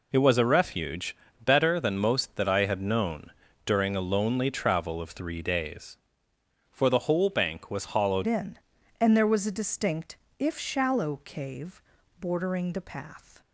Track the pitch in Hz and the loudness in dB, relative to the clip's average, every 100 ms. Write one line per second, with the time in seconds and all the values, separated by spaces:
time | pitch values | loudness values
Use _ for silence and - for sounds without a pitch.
0 | _ 131 135 120 117 151 180 90 76 80 | _ 4 6 6 6 4 2 -4 -4 -6
1 | - - - _ 113 139 160 175 117 98 | -8 -12 -20 _ 2 4 4 0 0 2
2 | 107 131 - - 98 95 98 95 98 113 | 2 2 -2 -2 0 2 2 -2 0 0
3 | 95 76 - _ _ _ - 101 98 98 | -2 -4 -14 _ _ _ -2 0 0 -2
4 | 92 98 107 127 131 135 117 90 82 82 | -2 0 0 0 -2 -2 0 0 -2 -6
5 | 82 - 87 85 82 87 78 - - - | -8 -8 -8 -6 -2 -2 -4 -12 -18 -20
6 | _ _ _ _ _ _ _ - 131 123 | _ _ _ _ _ _ _ 0 2 2
7 | - 160 196 190 85 80 - 101 - 110 | 2 2 2 2 0 -2 -6 -8 -2 0
8 | 101 95 98 233 101 - _ _ _ _ | 2 2 0 -2 -4 -12 _ _ _ _
9 | 226 220 214 220 208 196 208 - 202 160 | 4 4 4 2 0 -6 -6 -4 -2 -2
10 | - - _ _ 285 - - 277 262 262 | -8 -18 _ _ -4 -2 -6 -2 0 0
11 | 151 143 - - 135 131 165 - _ _ | -2 -4 -8 -8 -8 -8 -12 -14 _ _
12 | _ _ 180 175 185 185 180 175 - 147 | _ _ -4 -2 -2 -2 -2 -6 -8 -12
13 | 151 - - - _ | -12 -20 -20 -20 _